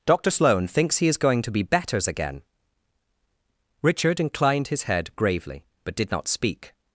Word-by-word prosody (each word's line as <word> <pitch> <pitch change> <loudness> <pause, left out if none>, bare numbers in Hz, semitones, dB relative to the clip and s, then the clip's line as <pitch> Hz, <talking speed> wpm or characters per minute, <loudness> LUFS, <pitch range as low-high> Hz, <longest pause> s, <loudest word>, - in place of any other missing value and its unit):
Doctor 180 +4 +3
Sloane 145 - +3
thinks 150 - +2
he 170 - +3
is 155 - +3
going 130 -6 +2
to 120 - -7
be 105 -2 -1
betters 90 - 0
again." 70 -1 -6 1.4
Richard 165 +2 +2
inclined 140 -3 +1
his 145 -4 -2
head 85 -4 -3
gravely, 85 -10 -3 0.2
but - - -9
did - - -2
not - - -4
speak. - - -3
140 Hz, 165 wpm, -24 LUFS, -, 1.4 s, Doctor